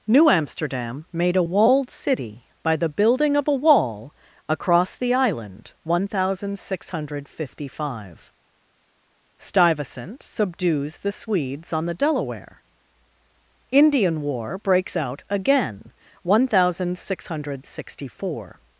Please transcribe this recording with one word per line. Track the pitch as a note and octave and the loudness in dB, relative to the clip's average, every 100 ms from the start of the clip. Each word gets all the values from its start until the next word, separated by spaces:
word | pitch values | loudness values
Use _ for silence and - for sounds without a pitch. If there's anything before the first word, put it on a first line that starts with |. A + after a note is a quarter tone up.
| - | 4
New | B3+ D#4+ | 6 6
Amsterdam | F3+ D3 - D3+ C3 A#2+ C3 D#3+ | 4 0 -6 -4 -4 -4 -8 -8
made | E3 F3 | 0 2
a | F#3 | 2
walled | E3+ F#3 A3+ C4+ C4 | 2 4 4 4 0
city | - - B3+ A#2 A2 _ _ | -6 -2 0 -2 -10 _ _
by | D#3+ D#3+ | -2 0
the | D#3+ | 0
building | D3+ G#3+ B3+ D4 C#4+ | 2 2 4 2 2
of | C#4+ | 2
a | |
wall | C#4 D4+ B3+ B2+ G#2+ C3 _ _ _ - | 2 6 6 4 -6 -12 _ _ _ -4
across | G3+ - E3+ F#3 - | -2 4 2 2 -2
the | B3 | 0
island | B3 B3+ B2+ G#2 F#2 - _ | 2 2 0 -6 -12 -18 _
one | D#3+ E3+ G3 | 0 0 0
thousand | G3+ F#3 F#3+ G3+ G3+ | 0 -2 -2 -4 -6
six | - F#3+ - | -6 -8 -4
hundred | E3 D3+ D3 C#3+ | -6 -4 -6 -8
fifty | - D3 - C#3+ - | -8 -8 -6 -10 -4
five. | D3 A#2 G2+ D#2+ - _ _ _ _ _ _ _ _ _ _ _ | -4 -4 -10 -16 -20 _ _ _ _ _ _ _ _ _ _ _
Stuyvesant | - G3 E3+ D3+ C#3+ - B2+ B3+ | -2 4 4 2 -4 -8 -10 -12
subdues | - - G3+ E3+ F3+ D3+ C#3+ - | -10 -2 -2 0 0 0 -2 -6
the | G3+ | -6
Swedes | - - G3 C3 D3 - | -6 -4 -2 -2 -6 -4
on | D#3+ E3 | -4 -4
the | |
Delaware | E3+ D4 C#4 B2+ A2 - - _ _ _ _ _ _ _ _ _ _ _ | -2 0 0 -2 -6 -10 -20 _ _ _ _ _ _ _ _ _ _ _
Indian | C4+ D4+ C#4 F#3 D#3+ | 4 6 4 2 0
war | D3 B2+ A2+ F#3+ | -2 -4 -4 -4
breaks | - F#3 F#3 F3 | 2 2 2 -4
out | C3+ C#3 - | -4 -6 -4
again | G3+ F#3+ C#4 D3 G2+ - _ _ _ | -2 2 2 0 -8 -16 _ _ _
one | F3 G#3+ B3+ | 2 2 4
thousand | G3 F3+ F3 F3 F3+ | 4 2 0 -2 -4
six | - F#3 - | -6 -8 -4
hundred | D#3 D3 C#3 | -6 -6 -8
sixty | - - - - C#3 | -8 -12 -10 -10 -10
four. | - F#3+ B2+ F2 - _ | -6 -6 -6 -8 -16 _